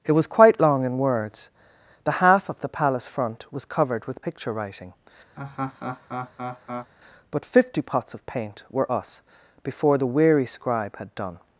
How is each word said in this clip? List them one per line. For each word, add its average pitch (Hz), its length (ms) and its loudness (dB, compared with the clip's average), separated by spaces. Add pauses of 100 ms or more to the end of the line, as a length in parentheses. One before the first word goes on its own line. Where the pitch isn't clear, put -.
It 156 80 2
was 156 140 2
quite 220 320 8
long 139 240 4
in 127 140 -2
words. 123 520 -2 (560)
The 151 180 -2
half 185 260 4
of - 120 -10
the 139 80 -6
palace 135 380 -2
front - 460 -6
was 139 120 -10
covered 127 420 -2
with - 160 -10
picture - 320 -8
writing, 98 420 -10 (2250)
but 147 140 -6
fifty 247 360 2
pots - 320 -4
of - 120 -18
paint 107 440 -10
were 131 220 -4
us, 110 320 -6 (420)
before 143 340 2
the 131 100 0
weary 147 380 4
scribe 113 520 -4
had 101 180 -14
done. 90 240 -8 (220)